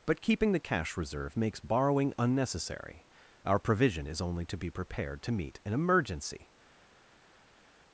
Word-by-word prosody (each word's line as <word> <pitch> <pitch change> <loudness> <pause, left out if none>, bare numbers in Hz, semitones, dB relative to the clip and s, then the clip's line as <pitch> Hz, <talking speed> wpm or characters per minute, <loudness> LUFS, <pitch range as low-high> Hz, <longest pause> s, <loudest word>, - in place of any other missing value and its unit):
But 160 0 +1
keeping 220 -2 +4
the 175 - +3
cash - - -2
reserve 70 0 -6
makes 110 -1 0
borrowing 140 +1 +3
unnecessary 120 -8 -1 0.4
our 100 +1 +4
provision 110 - +2
is 80 +5 -5
only 85 -1 -3
to 85 - -7
be 90 - -6
prepared 85 -5 -7
to - - -4
meet 90 - -4
an 105 - -3
emergency. 150 - +1
110 Hz, 145 wpm, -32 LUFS, 85-140 Hz, 0.4 s, keeping